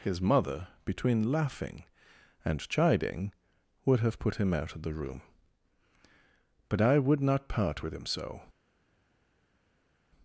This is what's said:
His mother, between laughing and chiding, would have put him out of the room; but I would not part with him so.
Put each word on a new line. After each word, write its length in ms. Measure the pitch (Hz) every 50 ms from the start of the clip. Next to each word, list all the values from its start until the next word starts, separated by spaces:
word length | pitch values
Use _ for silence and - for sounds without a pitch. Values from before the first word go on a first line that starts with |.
| -
His 180 | 110 90 87
mother, 460 | 90 98 139 135 92 69 67 76 90 - - _ _
between 480 | - 95 - - 127 120 113 107 117
laughing 540 | 143 160 156 135 - - - - - - - _ _ _ _ - - - - _ _ _ _
and 160 | - 80 69 -
chiding, 680 | - - - 165 170 120 80 - 50 50 - 95 104 - _ _ _ _ _ _ _ _ _ _
would 140 | 135 131 113
have 200 | 113 117 - -
put 180 | - 113 -
him 160 | - 104 95 87
out 220 | 76 76 80 -
of 60 | 80
the 120 | 78 82 78
room; 280 | 78 71 65 65 65 - - _ _ _ _ _ _ _ _ _ _ _ _ _ _ - _ _ _ _ _ _ _ _ _ _ _ _ _
but 120 | 107 95
I 160 | 107 120 143
would 240 | 151 131 135 151 143
not 280 | 139 135 139 135 -
part 360 | _ - 113 101 80 73 - -
with 100 | 80 80
him 120 | 76 -
so. 380 | - - - 73 - - - - - _ _ _ _ _ _ _ _ _ _ _ _ _ _ _ _ _ _ _ _ _ _ _ _ _ _ _ _ _ _ _ _ _ _